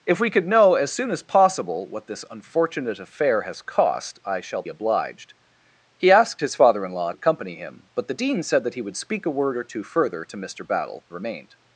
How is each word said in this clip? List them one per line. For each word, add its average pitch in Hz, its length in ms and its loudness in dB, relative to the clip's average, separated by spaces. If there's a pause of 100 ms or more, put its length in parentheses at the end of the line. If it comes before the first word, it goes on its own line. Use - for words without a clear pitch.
If 175 140 2
we 226 120 0
could 180 160 2
know 202 280 6
as 139 160 0
soon 247 200 -4
as 175 100 -4
possible 107 680 2
what 107 200 -10
this 101 240 -10
unfortunate 123 680 -2
affair 110 440 0
has 90 200 -12
cost, - 640 -2
I 95 160 -4
shall 92 260 -8
obliged." 82 680 -4 (600)
He 185 140 2
asked 214 320 6
his 139 160 -6
father 104 300 6
in 92 80 -8
law 87 180 -2
accompany 92 460 -2
him, 80 400 -16
but 120 100 -4
the 131 80 -6
Dean 247 300 -2
said 135 180 2
that 120 120 -4
he 123 80 -8
would 98 140 -8
speak - 300 -6
a 147 80 -2
word 135 220 -2
or 117 80 -6
two 107 180 -8
further 107 440 -2
to - 100 -14
Mister 95 260 -12
Battle 80 500 -4
remained. 87 440 -10 (200)